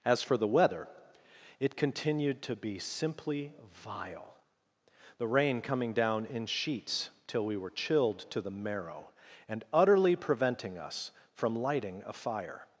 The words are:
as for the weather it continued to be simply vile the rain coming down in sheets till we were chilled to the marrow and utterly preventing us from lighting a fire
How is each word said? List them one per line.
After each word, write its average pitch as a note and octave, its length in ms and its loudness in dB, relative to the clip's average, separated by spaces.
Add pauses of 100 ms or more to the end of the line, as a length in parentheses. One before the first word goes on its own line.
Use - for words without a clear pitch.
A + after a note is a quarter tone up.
as B2 200 4
for C3 140 2
the G#2+ 100 2
weather A2 400 4 (720)
it C3+ 160 0
continued C#3+ 680 0
to B2 120 -4
be G#2 240 -6
simply D3+ 720 -4 (180)
vile F2+ 640 -10 (840)
the A#2+ 100 -2
rain C3 340 2
coming B2 320 -2
down A2 320 2
in A2+ 220 -6
sheets - 640 -4 (160)
till A2+ 180 -2
we G#2+ 100 -2
were F#2 140 -6
chilled B2 500 2 (120)
to A#2 100 -2
the F#2+ 80 -6
marrow G2 600 -6 (360)
and A2 240 -6
utterly F#3 440 6
preventing B2 600 0
us - 340 -10 (220)
from A2+ 220 0
lighting A#2 500 -4
a G#2+ 80 -10
fire G#2 520 -6 (160)